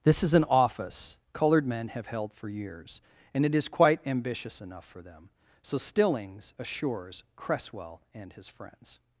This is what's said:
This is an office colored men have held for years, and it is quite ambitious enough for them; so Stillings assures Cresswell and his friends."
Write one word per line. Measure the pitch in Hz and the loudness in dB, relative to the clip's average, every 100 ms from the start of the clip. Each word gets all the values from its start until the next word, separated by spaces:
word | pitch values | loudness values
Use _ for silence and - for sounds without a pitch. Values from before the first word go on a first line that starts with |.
This | 151 156 | 6 4
is | 170 | 6
an | 165 | 4
office | 156 131 123 - 92 - - - _ | 6 4 4 0 -10 -10 -16 -18 _
colored | - 156 156 135 | 0 4 4 4
men | 117 113 | -4 -6
have | 123 110 | -8 -6
held | 113 107 | -6 -6
for | _ 107 | _ -8
years, | 104 101 82 80 - _ _ _ | -6 -8 -10 -16 -20 _ _ _
and | 135 | 0
it | 147 | 2
is | 151 - | 2 -2
quite | - 156 160 | 6 6 6
ambitious | 139 131 123 117 113 - | -2 -4 -4 -8 -10 -12
enough | 95 92 | -12 -14
for | - 92 | -14 -18
them; | 87 80 87 _ _ _ | -18 -20 -20 _ _ _
so | - 139 | -6 -6
Stillings | - - 208 127 98 101 - - | -2 2 4 2 -4 -14 -18 -12
assures | 120 - 147 110 92 - _ | -8 -4 -4 -4 -8 -16 _
Cresswell | - - 147 - 107 85 82 _ | -14 -4 -4 -4 -12 -12 -14 _
and | 113 92 | -16 -16
his | 104 95 | -16 -20
friends." | _ 98 - - - _ _ | _ -16 -16 -20 -20 _ _